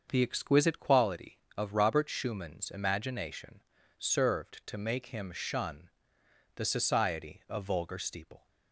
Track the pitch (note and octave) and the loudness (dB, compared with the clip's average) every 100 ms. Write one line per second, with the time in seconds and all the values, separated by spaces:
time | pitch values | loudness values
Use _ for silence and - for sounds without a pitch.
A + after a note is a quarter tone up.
0 | - B2+ B2 - - C#3 D#3 - - C3+ | 0 2 2 -2 4 4 4 -2 4 6
1 | G#2+ E2+ - _ _ - G#2+ G#2 G#2+ D3 | 6 -2 -10 _ _ -6 -2 4 4 4
2 | D3 - B2+ G#2 E2 D#2+ - G2+ G2 G2 | 0 -4 -2 -4 -8 -10 -8 -2 0 0
3 | B2+ B2 D#2+ - - G2+ _ _ _ _ | -2 -6 -6 -8 -14 -20 _ _ _ _
4 | - - B2+ F#2+ - - - G#2 G#2+ B2+ | -2 2 4 2 -4 -16 -10 -6 -2 -4
5 | - A2+ F#2+ E2+ - C3+ F#2 D2+ E2 _ | -4 -6 -6 -6 -4 -2 -4 -6 -18 _
6 | _ _ _ _ _ - A2 B2 - A#2+ | _ _ _ _ _ -6 -2 -2 2 2
7 | G2+ E2 D#2 - _ G#2 G2 F#2 E2+ F#2 | 2 0 -8 -16 _ -6 0 -2 0 -6
8 | - F2 - - _ _ _ | -6 -8 -14 -20 _ _ _